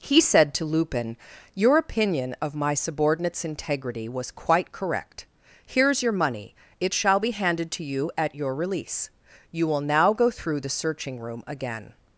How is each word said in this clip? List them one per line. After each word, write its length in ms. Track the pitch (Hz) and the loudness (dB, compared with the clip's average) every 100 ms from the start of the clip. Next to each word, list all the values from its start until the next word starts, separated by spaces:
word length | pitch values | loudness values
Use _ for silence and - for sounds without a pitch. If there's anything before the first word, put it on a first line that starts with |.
He 180 | - 294 | 6 4
said 360 | 320 175 147 | 6 6 6
to 100 | - | 2
Lupin: 500 | 156 160 160 123 113 113 - - - | 0 0 0 -2 -4 -8 -16 -20 -16
"Your 240 | - 220 302 | 2 4 4
opinion 580 | 320 226 214 156 127 123 | 2 0 0 0 -2 -4
of 140 | 151 | -6
my 180 | 147 147 | -2 0
subordinate's 720 | 147 - 147 151 160 175 - | 0 -4 0 2 2 -2 -4
integrity 640 | 160 151 - 139 127 113 110 | -8 -6 -4 -4 -2 -6 -6
was 220 | 127 127 | -6 -8
quite 400 | - - 170 - | -8 2 2 2
correct. 560 | - 185 107 - - - _ _ - - | -6 -2 -2 -4 -20 -20 _ _ -20 -4
Here 240 | 254 277 | 2 2
is 100 | 269 | 2
your 100 | 240 | 0
money. 440 | 196 151 110 104 _ - _ | 0 0 -2 -12 _ -20 _
It 140 | 185 | -2
shall 260 | - 208 196 | 0 2 2
be 140 | 233 | 2
handed 400 | 208 185 165 165 | 0 0 0 -4
to 120 | - | -6
you 240 | 147 135 160 - | -4 -2 -2 -2
at 180 | 156 | -4
your 200 | 143 139 | -2 -4
release.... 560 | 131 180 185 - - - _ _ - _ | -2 -2 -4 -6 -8 -8 _ _ -20 _
You 160 | 165 160 | -2 0
will 140 | 147 | 0
now 320 | 143 151 180 | 2 4 4
go 180 | 220 240 | 4 0
through 300 | - 165 147 | 0 -4 -4
the 80 | 135 | -4
searching 500 | - 160 151 139 127 | -4 -4 -4 -8 -8
room 240 | 117 117 120 | -8 -10 -10
again." 480 | 139 127 113 110 _ _ | -8 -6 -8 -12 _ _